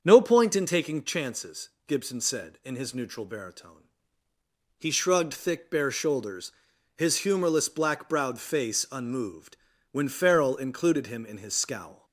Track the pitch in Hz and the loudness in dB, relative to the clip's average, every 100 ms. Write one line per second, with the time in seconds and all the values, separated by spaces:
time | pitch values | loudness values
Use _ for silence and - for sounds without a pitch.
0 | 165 233 240 240 226 190 180 175 151 151 | 10 10 10 6 6 2 0 0 -2 -6
1 | - 175 135 113 90 78 - _ - 139 | -4 -6 -6 -8 -12 -16 -18 _ -4 -4
2 | - 127 - 120 82 - 131 127 135 127 | -4 -6 -4 -6 -12 -16 -12 -10 -8 -8
3 | 117 - 101 110 92 - 87 78 _ _ | -10 -10 -12 -12 -14 -18 -20 -20 _ _
4 | _ _ _ _ _ _ _ _ 160 147 | _ _ _ _ _ _ _ _ -4 -2
5 | 185 180 165 127 185 165 - 156 139 127 | 2 2 2 -4 -4 -4 -4 -2 -2 0
6 | 156 139 107 92 - _ _ _ _ - | 0 -2 -4 -12 -14 _ _ _ _ -2
7 | 160 - 202 190 175 156 - - 156 147 | 0 0 0 0 2 0 0 -2 -2 -2
8 | - 151 135 123 - 156 117 104 - 135 | -2 -2 -2 -6 -4 -2 0 -4 -4 -8
9 | 120 131 107 80 - - _ _ _ 135 | -6 -4 -6 -8 -20 -20 _ _ _ -4
10 | 143 - 180 165 139 131 131 127 170 156 | -4 2 4 6 4 0 -6 0 2 2
11 | 110 117 110 104 104 - - 113 80 - | -2 -10 -10 -14 -6 -4 -4 -8 -12 -20
12 | _ | _